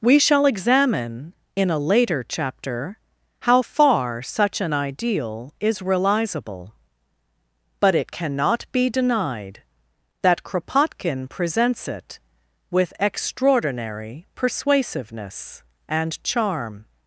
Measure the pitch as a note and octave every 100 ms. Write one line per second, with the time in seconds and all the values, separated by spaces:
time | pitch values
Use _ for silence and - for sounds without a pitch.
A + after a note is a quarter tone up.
0 | G#3+ C#4+ - C#4+ C#4+ G3+ F#3 C4 C#4 D#3+
1 | A#2+ A#2 D#3 - _ - F#3+ D#3 D3 A3
2 | A#3+ D3+ A#2 - C3+ _ C#3 A#2+ D3 G#3+
3 | _ _ _ _ - B3+ B3 - D4 F3
4 | B2 A#2 B2 - G#3 - F3 D3 C#3+ C#3
5 | A#3+ F#3+ A#2 A2 B2+ _ G#3+ G#3+ F#3 F#3
6 | G3 G#3+ A3+ C#3+ A2 F#2+ F2+ _ _ _
7 | _ _ _ _ _ _ _ _ G3 E3+
8 | - - D#3+ C#3 D3 A#3 - B3 B3 B3
9 | B3+ A3+ D#3+ A2+ G2 G#2 _ _ _ _
10 | _ _ F#3 F3 - F#3 - C4+ D#4 -
11 | F3 C3 C3 - E3+ A3 A#3+ B3 - G2+
12 | - - _ _ _ _ _ F3+ F3+ -
13 | G#3 - - - C4+ C4 D#3+ B2 A2+ G#2+
14 | A2 C3+ - - B3 - C#4 C#4 - D3+
15 | A2+ A2+ G2 - - - _ _ - D#3+
16 | D#3+ - - A#3+ G#3+ D#3+ A2+ G2+ G#2 _